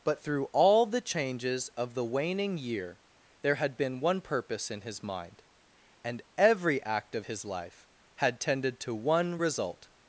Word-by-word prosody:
But 150 -2 0
through 145 -2 -1
all 215 +5 +7
the 245 +2 -1
changes 130 - -2
of 120 0 -5
the 125 -1 -2
waning 175 +10 -1
year 115 - -6 0.4
there 145 0 +3
had 140 -3 -2
been 130 -2 -2
one 180 +4 +2
purpose 115 - -3
in 105 -2 -7
his 105 -3 -9
mind, 95 -4 -9 0.6
and 120 0 -6
every 180 -8 +6
act 110 -1 -3
of 105 - -5
his 110 -2 -6
life 90 -3 -9 0.3
had - - +1
tended 130 -2 0
to 120 - -5
one 165 +9 +1
result. 165 -2 -2
130 Hz, 165 wpm, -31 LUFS, 115-165 Hz, 0.6 s, all